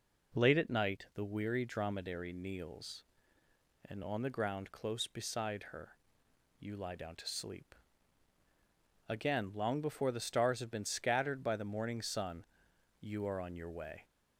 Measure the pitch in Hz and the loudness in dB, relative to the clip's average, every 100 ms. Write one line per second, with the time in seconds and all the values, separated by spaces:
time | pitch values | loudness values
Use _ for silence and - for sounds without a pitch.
0 | _ _ _ 120 120 151 - 113 101 98 | _ _ _ 6 8 8 4 2 2 0
1 | - - 101 104 107 123 120 - 104 98 | -6 -6 -2 0 0 0 0 0 0 0
2 | 92 87 90 90 95 92 80 - - - | -4 -4 -4 -6 -4 -4 -6 -8 -10 -12
3 | _ _ _ _ _ _ _ _ - 101 | _ _ _ _ _ _ _ _ -10 -6
4 | 95 107 135 120 104 98 98 - 110 113 | -4 -2 -2 0 0 0 -6 -6 -4 -2
5 | - 120 - 117 107 104 - 78 - - | -4 -4 -4 -2 -2 -2 -6 -12 -12 -18
6 | _ _ _ _ _ _ 104 104 90 87 | _ _ _ _ _ _ -8 -4 -4 -4
7 | 82 90 - - 104 95 - - _ _ | -8 -8 -6 -6 -6 -10 -12 -20 _ _
8 | _ _ _ _ _ _ _ _ _ _ | _ _ _ _ _ _ _ _ _ _
9 | - 110 143 139 98 104 110 147 151 - | -4 0 4 2 2 0 2 2 0 2
10 | 135 120 - 123 123 123 117 110 101 - | 0 0 2 6 6 4 -2 -2 -2 0
11 | 123 123 139 135 127 107 104 104 113 117 | 4 4 4 0 0 2 0 0 0 -2
12 | - - 92 85 - _ _ _ _ _ | -2 -2 -2 -4 -12 _ _ _ _ _
13 | 107 104 101 95 90 85 82 85 78 - | -4 0 0 0 -2 -4 -6 -6 -6 -8
14 | - _ _ | -14 _ _